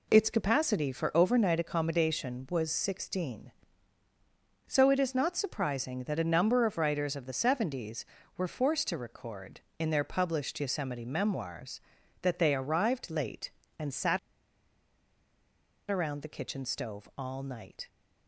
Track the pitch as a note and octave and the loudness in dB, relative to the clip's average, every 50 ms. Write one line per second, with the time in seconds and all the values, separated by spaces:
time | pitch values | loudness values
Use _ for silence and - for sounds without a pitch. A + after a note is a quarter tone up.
0 | _ _ A3 A3 G#3+ - - A3 - G3 A3+ C#4 D#4 - A3 E3 D3+ C3+ B2+ - | _ _ 6 6 6 6 -2 0 2 4 2 2 2 0 0 0 0 -2 -2 -2
1 | - - - E3 F3+ F#3 A#3+ B3 G#3+ F3+ E3 D#3+ E3 - - E3+ D#3+ D#3+ D3+ E3+ | -4 2 4 4 4 6 6 4 4 4 2 2 0 0 0 0 0 2 2 2
2 | D#3+ D#3+ D#3 - - B2+ B2 B2 C3 - F3+ E3 D#3+ D#3 - - - - F#3 - | 2 2 0 -2 -4 -6 -6 -6 -6 -2 0 0 0 0 -2 -2 -2 -2 -4 -4
3 | - - - F#3+ E3+ C3+ A2+ - - A#2+ _ _ _ _ _ _ _ _ _ _ | -8 -6 -4 -4 -2 -4 -6 -8 -12 -18 _ _ _ _ _ _ _ _ _ _
4 | _ _ _ _ _ _ _ _ _ _ _ _ _ - - - C4 C#4 C#4 B3+ | _ _ _ _ _ _ _ _ _ _ _ _ _ 0 4 6 6 8 6 4
5 | C#4 B3+ - B3+ C#4 F4 - - - F4+ - - F#3+ D3+ C#3+ C3+ - C3+ B2+ B2+ | 2 2 2 0 0 0 0 -2 -6 -4 -2 -2 0 0 0 -2 -4 -6 -6 -6
6 | B2+ D3+ D3+ D#3 E3 E3 E3 E3 F#3+ A3 B3 B3 A#3+ A3 - E3 D#3+ D3 D3 D3 | -4 -2 0 0 2 4 4 4 4 4 4 4 2 2 2 2 0 2 2 0
7 | D3 C#3+ C#3 C#3+ A#2+ B2+ B2+ - - A#3+ C#4 C#4 A3+ D#3 C#3 C3 A2+ G#2 A#2 - | -2 -2 -4 -6 -6 -6 -4 0 2 2 2 2 0 -2 -2 -4 -6 -6 -8 -10
8 | - - - - - _ _ - F#3 E3+ - - B3 C#4+ D#4+ - - - F#3 C#3 | -12 -14 -20 -20 -20 _ _ -4 -4 -4 0 0 0 2 2 0 -2 -4 -4 -6
9 | B2 A2+ _ - - A#2+ G#2+ F#2+ F#2+ F#2+ - - _ _ _ _ D#3+ D#3 D#3+ D3 | -6 -8 _ -10 -10 -8 -8 -8 -10 -12 -16 -18 _ _ _ _ -2 0 2 0
10 | D3 - - F#3 F#3 D#3+ E3 D3+ C#3 - - - D3 C3 - - C#3 C3 B2+ A#2+ | 0 0 0 0 0 2 0 -2 -2 -4 -4 -4 -4 -2 -2 -4 -4 -4 -4 -6
11 | A#2 A#2+ C#3 E3+ G3+ G#3+ F#3 B2+ G2 F2+ F2 E2 - - - - _ _ _ _ | -6 -4 -2 0 0 0 0 -2 -4 -6 -10 -12 -12 -12 -14 -14 _ _ _ _
12 | _ _ _ _ - F#3 F3 - E3+ D3+ C#3+ C3+ C3 C#3 D#3 E3+ G3 A#3 C4 A#3+ | _ _ _ _ 0 0 2 4 2 2 4 2 0 0 0 2 2 2 0 -2
13 | - - D#3+ D#3+ C3 G#2+ - - - - _ _ _ _ _ - D#3 C#3+ - - | -4 -4 -2 -2 -2 -2 -4 -10 -12 -14 _ _ _ _ _ -6 -6 -4 -4 -2
14 | - F3 E3+ F#3 _ _ _ _ _ _ _ _ _ _ _ _ _ _ _ _ | 0 0 0 0 _ _ _ _ _ _ _ _ _ _ _ _ _ _ _ _
15 | _ _ _ _ _ _ _ _ _ _ _ _ _ _ _ _ _ - G3+ F#3 | _ _ _ _ _ _ _ _ _ _ _ _ _ _ _ _ _ -4 -2 0
16 | E3 D3 D3 D3 C#3 D3 - - B2+ - - C#3 C3 - - - B2+ A2+ G#2 G#2 | 0 0 -2 -4 -6 -8 -6 -6 -6 -6 -4 -6 -4 -6 -4 -4 -4 -4 -4 -8
17 | - - _ - C3+ C3 C3 C3+ C3+ C#3 B2+ A2+ G2 - - - - - _ _ | -12 -12 _ -6 -6 -4 -4 -6 -6 -6 -8 -8 -10 -14 -12 -14 -14 -14 _ _
18 | _ _ _ _ _ | _ _ _ _ _